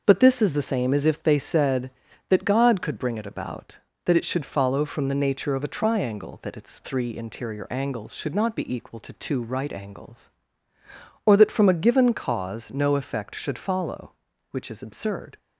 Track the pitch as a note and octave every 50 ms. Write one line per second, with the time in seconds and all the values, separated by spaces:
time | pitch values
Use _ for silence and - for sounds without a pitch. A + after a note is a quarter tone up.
0 | _ - F#3+ - B3+ C4 B3+ - A3+ F3+ C#3 D3 C3+ - C#3+ B2+ B2 B2+ C#3 D3
1 | C3+ D#3 D3 - _ D#3 D3+ C#3+ - - - D#3+ C#3+ C#3 C3 B2+ B2 C3 _ _
2 | _ _ - _ _ _ F#3 F#3 G3 - G3+ A3+ A#3+ A#3+ A3+ F3+ - D#3+ C3 -
3 | - B2 A#2 A2 G2+ F#2+ - F#2+ F#2 E2+ - - - - - - _ _ _ _
4 | _ - C3+ C3 - - - E3+ C#3+ - - D3 C3+ B2+ C3 C#3 D3+ D3 - D#3+
5 | C#3 C3+ C#3 C#3 C#3+ C#3 C3+ - - D3+ C#3 C3+ C3+ - - - - A3 A3+ G#3
6 | D3 A#2+ G#2+ G2+ F2 C#2+ C2+ - - A2 - - _ - - - _ - C3+ C3
7 | B2 A#2+ G2 F#2+ A#2 A2 - - B2+ A2+ G#2+ G#2 G2+ - - C3 C#3 C#3 C3 A#2
8 | G#2+ A#2 - - - D3 D3 G3+ A3 A#3 G#3+ - - - B2+ A#2 _ - - A#2
9 | - - G2+ _ - - D3 B2+ A#2 A2 B2+ C3 C#3 D3 - G2 G2 G2+ G2 -
10 | - - A#2+ - - _ _ _ _ _ _ _ _ _ _ _ _ - - -
11 | - - _ _ _ - G3+ G3 G#3+ - - - G3+ G3 F3+ D#3+ D#3+ A3+ A#3 C4+
12 | B3+ B3 A3+ - - - A#2+ G2+ F#2 F#2 G2+ A#2 - - - C#3 C#3+ C#3+ C#3+ C#3
13 | C3 - - A2 G#2 - - - - - C3 - - - F#3 F#3+ F3+ C3 - -
14 | - - _ _ _ _ _ _ _ _ - C3 - - A2+ - A#2+ A2 - -
15 | - G#3+ G3 B2+ A#2 C#3+ - _ _ _ _